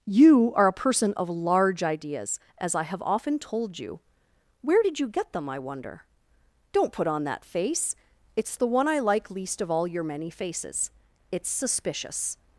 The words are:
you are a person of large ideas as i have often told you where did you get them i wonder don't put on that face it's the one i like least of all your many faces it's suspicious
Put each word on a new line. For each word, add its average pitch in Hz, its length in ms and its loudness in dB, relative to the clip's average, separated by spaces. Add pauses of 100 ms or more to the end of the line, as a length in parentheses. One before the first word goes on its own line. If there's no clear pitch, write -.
you 240 500 8
are 202 120 6
a 190 60 4
person 226 400 0
of 175 160 -4
large 180 540 2
ideas 151 560 -4 (180)
as 175 160 -4
i 165 100 0
have 175 200 -8
often 294 340 0
told 220 400 -6
you 95 220 -10 (640)
where 339 200 4
did 381 180 0
you 277 100 -2
get 339 260 -6
them 147 160 -6
i 135 80 -6
wonder 135 480 -10 (680)
don't 392 220 0
put 170 120 -2
on 151 180 0
that 139 200 -6
face 214 500 -4 (400)
it's - 220 -4
the 247 120 0
one 254 200 2
i 311 120 0
like 214 300 0
least 190 300 -8
of 180 100 -4
all 165 160 2
your 170 180 -4
many 156 260 -6
faces - 600 -8 (420)
it's - 180 -6
suspicious - 880 -6 (220)